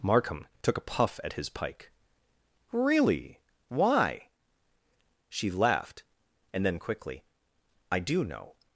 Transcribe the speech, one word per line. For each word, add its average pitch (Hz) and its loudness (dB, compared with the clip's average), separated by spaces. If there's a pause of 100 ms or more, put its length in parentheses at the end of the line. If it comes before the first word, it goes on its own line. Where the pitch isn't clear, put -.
Markham 98 2 (140)
took - 0
a - -4
puff - -2
at - -8
his - -8
pike. - -10 (800)
"Really? 240 2 (300)
Why?" 156 0 (1000)
She 104 -4
laughed. 98 0 (500)
And 95 0
then 90 0
quickly. - -8 (680)
"I 90 0
do 143 0
know. 62 -10 (200)